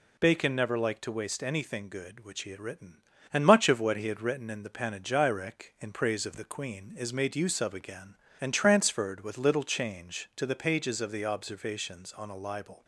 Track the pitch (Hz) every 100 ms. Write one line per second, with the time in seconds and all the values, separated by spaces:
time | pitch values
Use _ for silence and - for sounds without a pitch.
0 | _ _ 165 165 143 131 120 120 113 107
1 | - 110 104 - 131 156 - 107 101 98
2 | 90 113 104 95 101 95 110 - 95 -
3 | _ _ - 147 147 220 - 120 110 107
4 | 107 101 113 135 113 107 104 - 117 101
5 | 92 131 147 101 95 - - _ 113 -
6 | 120 107 101 - 107 - 139 98 98 151
7 | 120 127 135 139 180 - 107 95 - 95
8 | 95 - _ - 135 - 208 202 - -
9 | 98 95 104 113 139 147 131 - 120 92
10 | 87 - - - 131 135 160 160 139 110
11 | 107 107 104 104 - 101 113 107 - 90
12 | 90 - 104 95 101 104 98 98